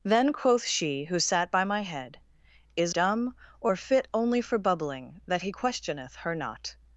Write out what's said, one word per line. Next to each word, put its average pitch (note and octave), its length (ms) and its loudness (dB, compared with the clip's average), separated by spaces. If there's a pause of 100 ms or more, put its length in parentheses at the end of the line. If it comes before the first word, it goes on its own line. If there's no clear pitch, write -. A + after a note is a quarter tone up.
Then A#3+ 300 4
quoth A#3+ 320 4
she C#3+ 400 -2
who F3 140 0
sat F3 320 2
by F#3+ 120 4
my G3+ 180 0
head, D3+ 360 -8 (580)
"Is E3+ 200 0
dumb G#3+ 440 0 (260)
or F#3+ 140 2
fit - 360 2
only A#3+ 300 2
for A#3 160 -2
bubbling D3+ 720 -2
that F3+ 160 0
he G3 100 -6
questioneth D#3 720 -6
her E3+ 100 -4
not!" C3 440 -8 (200)